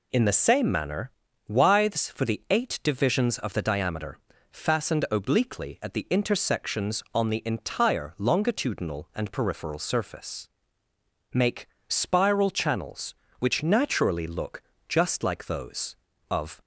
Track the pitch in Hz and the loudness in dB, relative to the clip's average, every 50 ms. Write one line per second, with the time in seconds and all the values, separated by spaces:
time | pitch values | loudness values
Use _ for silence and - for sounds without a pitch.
0 | _ _ - 123 113 104 98 - - - 240 285 262 143 95 80 76 73 73 80 | _ _ 2 4 4 4 4 4 4 4 4 4 4 2 2 0 -2 -2 -4 -4
1 | 113 - _ _ _ _ _ _ _ - 104 117 147 180 202 208 214 214 208 - | -6 -6 _ _ _ _ _ _ _ -2 4 4 6 6 6 4 4 0 -2 -4
2 | - - - - 135 110 110 - _ _ 190 226 254 - - - _ 156 135 - | -6 -6 -4 -2 0 0 0 -4 _ _ 0 0 0 -2 -10 -2 _ -2 0 2
3 | 139 127 - - 123 120 117 - - 107 - 107 92 110 101 101 95 90 82 78 | 2 2 4 2 2 2 0 -2 -6 -4 -4 -2 0 0 0 0 0 -2 -2 -4
4 | 76 71 69 _ _ _ _ _ _ _ - - - - 156 156 - - 160 156 | -8 -10 -12 _ _ _ _ _ _ _ -20 -4 0 0 0 0 0 0 0 0
5 | 143 - 110 104 98 123 143 220 247 _ - - 73 69 73 _ - 101 - 110 | 0 0 0 0 2 2 2 2 2 _ -6 -8 -8 -8 -8 _ -10 -6 -6 -6
6 | - _ 170 202 202 - 208 - - - 120 - - - - 110 101 104 107 - | -2 _ 0 0 2 0 -2 -2 0 -2 -2 -2 -2 -6 -4 -2 -2 -2 -2 -4
7 | - _ _ 117 113 110 110 110 _ 117 113 110 _ - - - 240 220 131 82 | -8 _ _ 0 2 2 0 -2 _ -2 -4 -2 _ -8 0 2 2 2 2 0
8 | 73 76 - - 101 113 147 196 214 - - - - 127 98 - 92 80 73 73 | -2 -6 -8 -2 2 2 2 2 2 0 -2 -2 -4 -4 -2 -2 -4 -4 -4 -6
9 | 78 _ _ - 107 101 - - 120 98 82 - - 78 76 73 - - - 120 | -10 _ _ -6 -6 -4 -2 -2 -2 -2 -2 -2 -6 -6 -6 -6 -4 -2 -2 -2
10 | 107 - - - - - - - - _ _ _ _ _ _ _ _ _ _ _ | -2 -4 -14 -14 -12 -12 -12 -14 -14 _ _ _ _ _ _ _ _ _ _ _
11 | _ _ _ _ _ _ - 127 123 123 - - - _ _ _ _ _ - - | _ _ _ _ _ _ 0 2 2 2 0 -4 -18 _ _ _ _ _ -4 -4
12 | - - - 180 190 202 202 202 202 196 - - - 151 127 101 76 62 50 - | -2 0 2 2 4 2 2 2 0 0 0 -2 0 0 -2 -2 -4 -8 -10 -12
13 | - - - _ _ _ _ _ 127 123 - - 151 160 196 233 285 - - - | -12 -12 -12 _ _ _ _ _ -2 0 0 0 2 2 2 2 2 0 0 2
14 | 139 101 87 85 82 80 82 82 76 - - - _ _ _ _ _ - - 160 | 2 2 2 0 -4 -4 -4 -4 -6 -6 -8 -16 _ _ _ _ _ -2 0 0
15 | 175 175 - - - 98 87 - - - 82 73 64 53 - - - - - _ | 0 0 -2 -2 -2 -2 -2 -2 -4 -4 -4 -4 -4 -8 -8 -10 -10 -10 -10 _
16 | _ _ _ _ _ _ 95 82 76 78 - - _ | _ _ _ _ _ _ -2 -2 -2 -4 -10 -16 _